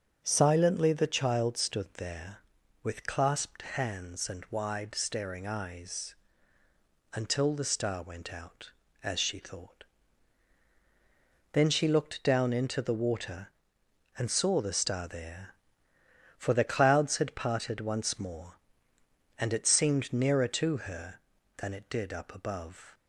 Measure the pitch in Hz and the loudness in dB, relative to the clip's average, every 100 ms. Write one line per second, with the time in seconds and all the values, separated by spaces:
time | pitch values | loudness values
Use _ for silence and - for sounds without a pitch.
0 | _ _ - - 147 156 175 175 160 151 | _ _ -4 6 6 8 4 4 2 4
1 | 151 - 135 120 117 - - 107 92 - | 0 2 0 2 0 0 -2 -2 -6 -8
2 | 90 85 92 101 _ _ _ _ 110 - | -8 -8 -12 -16 _ _ _ _ -6 -6
3 | - - 139 143 - - - - 123 95 | -4 2 2 2 -4 -10 -8 -4 -2 -4
4 | 90 87 - 92 - 110 104 104 104 - | -10 -8 -8 -8 -6 -4 -2 -4 -6 -6
5 | - 113 98 92 98 107 92 87 90 - | -4 -4 -6 -6 -4 -4 -6 -10 -10 -10
6 | - - _ _ _ _ _ _ _ _ | -10 -16 _ _ _ _ _ _ _ _
7 | _ - 110 - 143 147 139 - 107 92 | _ -8 -4 2 2 0 -2 -2 -2 -4
8 | 85 85 - 85 85 _ - _ _ _ | -8 -12 -10 -12 -14 _ -20 _ _ _
9 | 107 90 - 98 - 87 87 _ - _ | -6 -2 -4 -4 -14 -14 -16 _ -20 _
10 | _ _ _ _ _ _ _ _ _ _ | _ _ _ _ _ _ _ _ _ _
11 | _ _ _ _ _ 147 156 - 160 151 | _ _ _ _ _ 4 4 4 4 4
12 | - - - 127 123 120 131 - 123 113 | 2 0 4 4 4 2 0 -2 0 2
13 | 120 110 - 90 98 _ _ _ _ _ | 2 0 -4 -10 -12 _ _ _ _ _
14 | _ - 120 - 190 180 101 90 - 92 | _ -4 -2 2 2 2 2 0 0 -2
15 | 87 87 82 87 95 _ _ _ _ _ | -4 -8 -10 -12 -16 _ _ _ _ _
16 | _ _ - _ - 120 117 - 135 143 | _ _ -20 _ 2 2 2 6 8 8
17 | 147 - 147 - 123 117 - 110 107 110 | 4 0 -2 -2 -2 -2 -2 -4 -2 -2
18 | 107 - 95 80 87 - _ _ _ _ | -2 -4 -6 -8 -14 -20 _ _ _ _
19 | _ _ _ - 113 110 - - 151 143 | _ _ _ -4 -2 0 2 4 4 2
20 | 123 123 131 139 123 - 160 139 95 85 | 2 0 4 4 2 0 0 -2 -6 -10
21 | 87 - _ _ _ - 98 98 - 117 | -12 -16 _ _ _ -8 -8 -8 -6 -4
22 | 95 85 - 95 110 95 82 90 - - | -4 -8 -10 -8 -6 -6 -8 -14 -20 -20